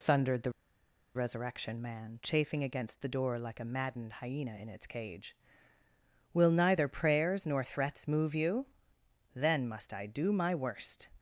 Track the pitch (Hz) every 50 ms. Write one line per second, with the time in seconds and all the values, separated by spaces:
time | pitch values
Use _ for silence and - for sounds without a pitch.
0 | - - 147 139 135 127 127 120 - 127 - _ _ _ _ _ _ _ _ _
1 | _ _ _ 127 123 120 - 113 120 123 - - - - 113 117 120 120 117 110
2 | 110 110 113 113 - - - 156 147 - - 147 139 127 - 131 120 107 - _
3 | - 127 135 135 131 127 120 117 117 117 110 - 117 113 123 131 131 131 123 123
4 | 117 110 110 - 120 123 135 147 143 117 107 101 104 113 98 95 - - - 120
5 | 113 104 85 98 104 - - _ _ _ _ _ _ _ _ _ _ _ _ _
6 | _ _ _ _ _ _ _ 175 170 170 165 170 175 185 190 165 147 135 - -
7 | - 156 147 151 156 175 190 196 - 156 143 135 127 - - - 135 147 - -
8 | - - 151 151 160 156 147 156 156 165 196 254 277 - _ _ _ _ _ _
9 | _ _ _ _ _ _ _ 127 135 160 160 143 127 117 110 104 - - 107 98
10 | 101 107 110 139 156 196 208 196 170 175 180 151 131 123 104 - - - - -
11 | - - - -